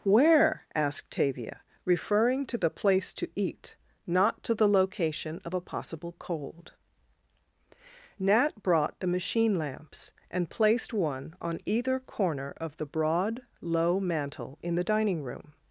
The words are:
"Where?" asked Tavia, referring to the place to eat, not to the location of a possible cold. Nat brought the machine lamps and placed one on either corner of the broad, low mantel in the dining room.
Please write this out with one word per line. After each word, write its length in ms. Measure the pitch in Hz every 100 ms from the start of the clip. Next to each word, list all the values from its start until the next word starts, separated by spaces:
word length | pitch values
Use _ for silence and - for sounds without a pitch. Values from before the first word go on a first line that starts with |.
"Where?" 600 | 196 208 311 320 151 - _
asked 360 | 160 147 - _
Tavia, 500 | - 143 131 117 - _ _
referring 600 | - 170 - 208 233 262 269
to 120 | 214
the 120 | 165
place 420 | - 202 190 185
to 140 | - 170 -
eat, 400 | 190 - - - _ _ -
not 360 | 175 208 -
to 100 | -
the 140 | 220 208
location 720 | 196 190 - 165 151 156 160
of 100 | 170
a 60 | 180
possible 540 | 175 127 127 151 170 -
cold. 560 | - 160 143 160 - _ _ _ _ _ _ _ _ _ _ - - - - -
Nat 420 | 190 220 294 -
brought 380 | - 165 147 _
the 60 | 180
machine 520 | 180 - 233 226 185
lamps 540 | 147 135 151 - - _ _
and 200 | 180 170
placed 440 | - 214 233 -
one 400 | 220 156 131 147 -
on 200 | - 165 -
either 340 | 220 247 262
corner 540 | - - 185 143 139 -
of 180 | 165 -
the 80 | 147
broad, 560 | 160 156 170 208 233 _ _
low 400 | 170 165 170 190
mantel 580 | 185 165 143 - 123 139
in 140 | 175
the 100 | 170
dining 380 | 175 214 214 170
room. 300 | 135 127 151 _ _